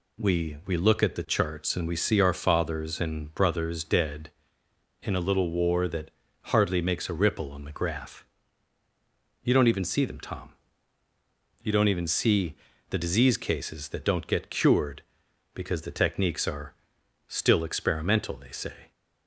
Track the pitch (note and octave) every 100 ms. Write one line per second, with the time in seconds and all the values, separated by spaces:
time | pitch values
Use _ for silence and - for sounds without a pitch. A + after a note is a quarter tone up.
0 | _ - G2 F2 D#2+ D2 F2 E2+ G2 G#2+
1 | F#2+ - E2 - D#2+ D#2 - - E2 E2
2 | - G#2 F#2 E2+ - E2+ D#2+ D#2+ D#2+ -
3 | E2 D#2 D2+ - F#2 E2 E2 E2 - F#2
4 | D#2 D2 D2+ _ _ _ _ _ _ _
5 | - F#2 F2 F#2+ F2 E2+ F2 F2 F2+ D#2+
6 | D2+ _ _ _ - A#2 F#2+ F2+ F2 F2
7 | - D#2+ G2+ - C#2+ C#2+ C#2+ - F2 -
8 | - - _ _ _ _ _ _ _ _
9 | _ _ _ _ A#2 B2+ A#2+ G2+ F2 -
10 | A#2+ C#2+ - - - _ _ _ _ _
11 | _ _ _ _ _ _ G#2+ G#2 G#2 F2+
12 | E2 - A2+ G#2 E2+ - _ _ _ F#2
13 | E2+ G2 C3 A2+ - D#2+ - C#2 - D2+
14 | - F2 - F2+ - - D3+ G2 D2 C#2
15 | _ _ _ _ _ - F2 E2+ E2 -
16 | E2+ - F#2 D#2+ - D2 D2 _ _ _
17 | _ _ _ - - F#2 E2 - - D#2+
18 | E2 A2 - C#2 C2 - D2 - - _
19 | _ _